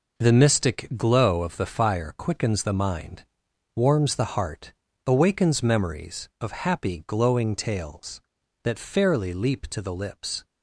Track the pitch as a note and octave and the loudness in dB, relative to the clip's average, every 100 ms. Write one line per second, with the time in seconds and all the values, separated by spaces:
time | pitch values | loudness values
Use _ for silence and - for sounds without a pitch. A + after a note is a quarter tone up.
0 | _ _ A#2 A#2+ D3 - C3+ - - A#2 | _ _ 6 8 6 4 0 -2 -10 -2
1 | A2+ B2+ A#2 E2+ E2+ - F#2+ - A2 F#2 | 2 4 4 2 -4 -4 -4 0 0 0
2 | D#2 - - E3+ B2 G#2 - G2 G2 E2 | -6 -6 -6 -2 0 0 0 0 0 -2
3 | D2 F2 _ _ _ _ _ - B2+ D3+ | -8 -16 _ _ _ _ _ 0 2 4
4 | C#3+ - A2 - F2 - - _ _ _ | 2 0 -2 -2 -4 -8 -18 _ _ _
5 | - B2+ F3+ G3 F3 C#3+ A#2 A2+ F2 D#2 | 0 4 4 4 0 2 2 0 0 -8
6 | E2 - - _ A2 - F3+ F3+ G2+ E2+ | -12 -14 -16 _ -10 -6 -4 -2 -4 -6
7 | - G#2+ B2 B2 A2+ G2+ - G2 D#2 - | -6 0 2 2 0 -2 -4 -6 -8 -14
8 | - - _ _ _ _ A#2+ A#2 - F#3+ | -18 -18 _ _ _ _ -6 -6 -4 0
9 | G3 C#3+ F#2 F2+ B2 C3 - - F#2+ F2+ | 2 2 -2 -2 -2 -2 -6 -8 -6 -6
10 | G2+ - - - _ _ | -8 -10 -10 -10 _ _